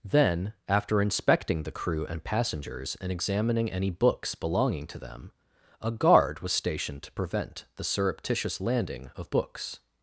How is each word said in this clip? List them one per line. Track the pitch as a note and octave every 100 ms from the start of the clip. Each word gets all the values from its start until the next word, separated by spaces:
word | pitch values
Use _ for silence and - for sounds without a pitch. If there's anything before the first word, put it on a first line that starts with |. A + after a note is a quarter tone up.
Then, | - D3 A#2 E2+ G2 - -
after | G2+ - G#2+
inspecting | G#2 - - E3 - E2
the | D#2
crew | - - D#2+
and | - D#2+
passengers | - G#2+ B2 D#2 B1+ B1+ C2+ -
and | F#2
examining | F2+ - G2+ A2+ A#2 A2+
any | F#2 G2
books | F2 B2 - -
belonging | - E2 F#2 C3 D#2 D2
to | -
them, | B1 A#1 - _ _ _ _ _
a | A2+
guard | A2+ D#3+ E3 C#2+ D#2
was | F2+
stationed | - - D#2 - C#2+
to | -
prevent | - F2+ G#2+ D#2+ - -
the | -
surreptitious | G2 - G2 - - B2 F#2+ -
landing | G2 B2 E2 C2 C2+
of | - E2+
books. | C3 - - - - _ _